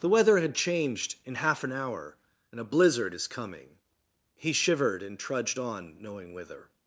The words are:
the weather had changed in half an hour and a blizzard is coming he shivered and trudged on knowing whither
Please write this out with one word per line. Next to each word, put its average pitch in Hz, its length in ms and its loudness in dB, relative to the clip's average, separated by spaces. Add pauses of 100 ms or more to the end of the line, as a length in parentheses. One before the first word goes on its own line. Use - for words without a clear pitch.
the 170 80 0
weather 214 300 8
had 160 160 0
changed 156 680 -2
in 131 100 -8
half 151 280 0
an 131 120 -4
hour 110 420 -8 (360)
and 117 80 -10
a 113 40 -6
blizzard 120 500 4
is - 140 -8
coming 78 480 -12 (580)
he 160 200 -4
shivered 131 480 2
and 98 180 -10
trudged 131 400 -2
on 98 420 -6
knowing 101 340 -12
whither 82 360 -12 (160)